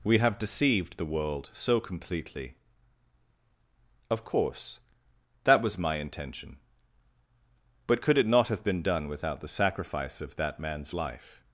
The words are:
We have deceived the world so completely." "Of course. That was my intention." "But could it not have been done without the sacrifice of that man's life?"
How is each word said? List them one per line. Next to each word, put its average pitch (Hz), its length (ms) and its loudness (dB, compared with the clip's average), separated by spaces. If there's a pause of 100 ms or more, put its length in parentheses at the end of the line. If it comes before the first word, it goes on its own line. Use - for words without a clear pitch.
We 110 140 6
have 113 220 2
deceived 110 580 2
the 85 80 -4
world 76 480 -4
so 120 260 2
completely." 78 760 -6 (1500)
"Of 113 140 -2
course. - 560 -2 (640)
That 131 180 8
was 98 160 0
my 80 200 0
intention." 73 600 -8 (1300)
"But 120 140 4
could 147 160 4
it 123 100 4
not 120 200 6
have 107 160 -4
been 92 180 0
done 80 260 0
without 73 340 -6
the 76 60 -10
sacrifice 87 760 -2
of 71 160 -10
that 76 220 -4
man's 78 360 -6
life?" 76 500 -8 (100)